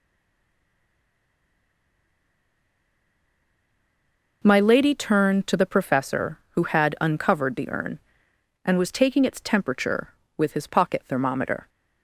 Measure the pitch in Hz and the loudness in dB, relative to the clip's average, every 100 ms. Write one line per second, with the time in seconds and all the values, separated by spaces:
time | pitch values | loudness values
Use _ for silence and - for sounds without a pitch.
0 | _ _ _ _ _ _ _ _ _ _ | _ _ _ _ _ _ _ _ _ _
1 | _ _ _ _ _ _ _ _ _ _ | _ _ _ _ _ _ _ _ _ _
2 | _ _ _ _ _ _ _ _ _ _ | _ _ _ _ _ _ _ _ _ _
3 | _ _ _ _ _ _ _ _ _ _ | _ _ _ _ _ _ _ _ _ _
4 | _ _ _ _ 208 202 208 247 285 285 | _ _ _ _ 4 6 6 4 2 -2
5 | - 202 196 196 - 180 190 202 - 139 | 0 2 2 0 -2 -2 0 0 0 -2
6 | - - 87 160 _ - 170 160 151 - | -2 -6 -6 -8 _ -4 0 0 0 0
7 | 160 151 - 170 131 120 - - - 156 | -2 -2 0 0 -2 -4 -8 -8 -8 -10
8 | _ _ _ _ _ _ - 185 180 - | _ _ _ _ _ _ -2 0 -2 0
9 | 269 277 262 - - 208 - - - - | 2 4 0 -2 -2 -2 -2 -6 -4 -6
10 | - _ _ - 151 151 - 202 180 - | -8 _ _ -4 -2 -2 0 0 2 -4
11 | - 131 131 131 - - - _ _ _ | -4 -4 -2 -2 -4 -6 -8 _ _ _